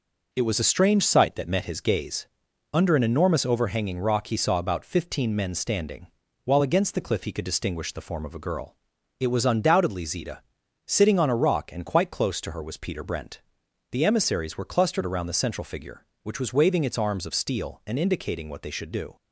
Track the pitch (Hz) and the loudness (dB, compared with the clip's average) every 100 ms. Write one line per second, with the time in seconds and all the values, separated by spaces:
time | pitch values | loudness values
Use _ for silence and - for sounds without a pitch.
0 | _ _ _ - 113 110 110 - 196 208 | _ _ _ -2 0 2 0 4 4 4
1 | - 147 98 - 85 92 - 78 - 92 | 4 6 4 2 -2 -2 -2 -4 0 0
2 | 73 - - _ _ _ _ 156 185 151 | -2 -10 -12 _ _ _ _ 0 4 4
3 | 117 123 185 165 127 117 110 110 104 87 | 4 4 4 4 2 0 2 0 -2 -2
4 | 104 107 - 107 - 90 90 87 - 175 | 0 0 -2 -2 0 0 0 -2 0 -2
5 | - - 120 104 92 87 - 101 78 67 | 0 -2 0 0 -2 -4 -2 -4 -4 -10
6 | 80 _ _ _ - 143 139 175 202 190 | -14 _ _ _ 2 2 4 2 2 -4
7 | - 107 - 101 92 - 104 85 80 - | -2 -2 -2 -6 -4 -4 -2 -4 -6 -10
8 | - 82 78 78 87 78 67 _ _ _ | -8 -6 -6 -6 -6 -6 -8 _ _ _
9 | _ _ 127 123 123 113 156 175 170 95 | _ _ -2 2 2 2 4 4 2 -2
10 | 82 87 76 - _ _ _ _ - - | -6 -6 -8 -12 _ _ _ _ -4 4
11 | 202 196 151 120 147 87 - 85 85 165 | 4 6 2 2 2 0 -2 -10 0 0
12 | 175 - 107 90 - 82 78 - - 76 | 0 0 -2 -2 -8 -8 -8 -8 -8 -8
13 | 78 82 58 - _ _ _ _ _ 127 | -4 -6 -6 -18 _ _ _ _ _ 0
14 | 165 233 - 92 80 - 95 - 185 - | 2 2 0 -2 -2 -8 -2 0 0 0
15 | 92 90 85 - 123 - - 80 - - | -2 -2 -2 -2 -2 -4 -8 -8 -10 -16
16 | _ _ 104 - 127 135 170 175 139 - | _ _ -10 -6 -2 2 4 2 0 0
17 | 104 98 82 - - 120 73 - - 123 | -2 -2 -4 -4 -2 -2 -4 -8 -6 -2
18 | 185 180 - 82 78 73 78 - 82 101 | 0 0 -2 -4 -6 -8 -8 -8 -6 -6
19 | 80 - _ | -6 -12 _